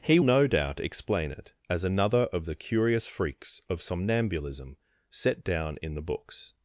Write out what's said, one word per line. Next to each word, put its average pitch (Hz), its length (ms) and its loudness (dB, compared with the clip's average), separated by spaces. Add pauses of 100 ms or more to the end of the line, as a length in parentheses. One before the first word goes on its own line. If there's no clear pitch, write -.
He 160 160 6
no 135 280 6
doubt 71 320 0
explain 85 520 -2
it - 240 -14 (160)
as 90 140 0
another 101 400 4
of 85 200 -2
the 80 100 -4
curious 113 520 0
freaks - 640 -6
of 90 100 -2
somnambulism 87 960 -2 (320)
set - 340 -2
down 80 380 -2
in 78 140 -6
the 76 80 -4
books. - 500 -8 (120)